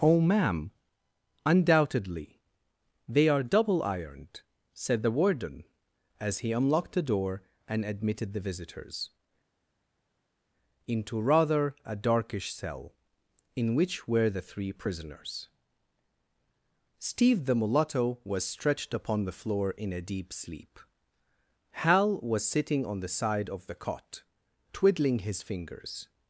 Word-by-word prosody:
"Oh, 160 +2 +8
ma'am, 165 - +3 0.7
undoubtedly; 150 - +4 0.7
they 145 +6 +5
are 140 -2 +3
double 195 - +3
ironed," 85 -8 -7 0.3
said 115 -3 -1
the 115 -1 +2
warden, 145 - 0 0.6
as 100 -2 -1
he 115 -1 -2
unlocked 145 - +2
the 180 - +2
door 95 - -1 0.3
and 110 0 -1
admitted 105 0 -3
the 105 - -4
visitors, 90 -3 -7 1.8
into 115 -1 -3
rather 150 +2 +4
a 110 -2 -6
darkish 115 -2 0
cell, - - -9 0.6
in 115 -1 +1
which 175 +5 0
were 115 -1 +4
the 95 -3 -5
three 95 +2 -7
prisoners. 85 -8 -8 1.5
Steve 245 - +3
the 130 -2 +3
mulatto 125 +1 +1
was 95 -3 -2
stretched 145 -3 -1
upon 110 -2 -1
the 95 - -5
floor 100 0 -2
in 100 0 -6
a 90 0 -5
deep 95 0 -7
sleep. - - -11 0.9
Hal 190 +5 +4
was 110 -3 0
sitting 150 -3 +1
on 100 -2 -5
the 90 - -6
side 105 +2 -1
of 95 -1 -9
the - - -9
cot, - - -9 0.5
twiddling 150 -11 +4
his 100 -3 -5
fingers. 90 -6 -9
115 Hz, 125 wpm, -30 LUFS, 100-150 Hz, 1.8 s, Oh